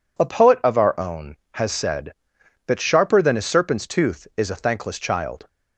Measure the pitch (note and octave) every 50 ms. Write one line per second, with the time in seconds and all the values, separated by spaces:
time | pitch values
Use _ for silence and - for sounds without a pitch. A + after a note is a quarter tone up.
0 | _ _ _ - E3+ C#3 - - A3+ A#3+ B3 - - B2 A2+ A#2 G#2+ G2+ - -
1 | F#2 F2+ E2+ D#2+ D#2 C#2+ D2 _ _ _ _ - A#2 G#2+ - - - F2+ D2+ C#2+
2 | C#2+ D2+ - _ _ _ _ _ _ _ _ _ _ - - - - - - D#3+
3 | F#3+ - A3+ G3+ E3+ D3 B2 A2 G2 - - E3+ F3+ - C#3 G#2 - _ - F#3
4 | E3 A2+ F2 - - - _ - G#2+ F#2 F#2+ - - A#2+ A#2 G#2+ - G2 F2 -
5 | - - G2+ F2 D#2+ B1 B1 - - _ _ _ _ _ _